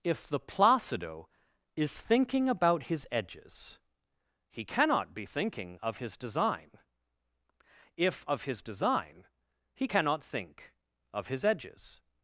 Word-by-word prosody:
If 170 -3 -2
the 145 - -1
placido 165 - +3 0.5
is 150 -2 -2
thinking 260 +3 +3
about 170 - +4
his 160 -2 -4
edges, 110 -6 -6 0.7
he - - -9
cannot - - +2
be - - -8
thinking 90 0 -4
of 115 0 -3
his 120 -6 -7
design; 120 -3 -1 1.3
if 180 +1 +1
of 145 - -2
his 130 -7 -3
design, 110 -4 -1 0.5
he 265 0 -3
cannot 160 - +2
think 85 - -9 0.4
of - - -6
his 135 +5 -3
edges. 215 +1 -1
145 Hz, 125 wpm, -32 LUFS, -, 1.3 s, about